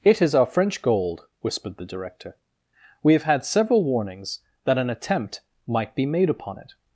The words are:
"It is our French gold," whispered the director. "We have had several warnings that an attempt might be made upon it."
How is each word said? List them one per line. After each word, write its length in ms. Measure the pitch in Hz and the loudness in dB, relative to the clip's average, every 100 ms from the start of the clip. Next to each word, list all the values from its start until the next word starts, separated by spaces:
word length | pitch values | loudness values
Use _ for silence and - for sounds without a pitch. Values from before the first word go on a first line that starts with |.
"It 180 | 196 214 | 4 4
is 120 | 165 | 4
our 140 | 135 123 | 4 2
French 340 | - 202 - | 2 -2 -2
gold," 460 | 131 107 90 85 _ _ | 0 0 -2 -6 _ _
whispered 360 | 110 - 104 90 | -8 -6 -12 -12
the 80 | |
director. 500 | 90 95 90 _ 87 - _ _ _ _ _ _ | -12 -10 -12 _ -20 -20 _ _ _ _ _ _
"We 100 | 151 | 4
have 100 | 156 | 4
had 220 | 156 143 | 4 -2
several 380 | - 208 220 226 | 2 0 2 2
warnings 560 | 151 120 101 95 98 - _ _ | 2 -2 -4 -10 -14 -14 _ _
that 120 | - 127 | -2 0
an 120 | 123 | -2
attempt 520 | 113 - 190 104 - _ _ - | -6 -4 -4 -4 -12 _ _ -4
might 260 | 117 110 | -4 -2
be 120 | - | -4
made 240 | 139 165 180 | -2 0 0
upon 280 | - - 95 | 0 -8 -14
it." 160 | - _ _ | -18 _ _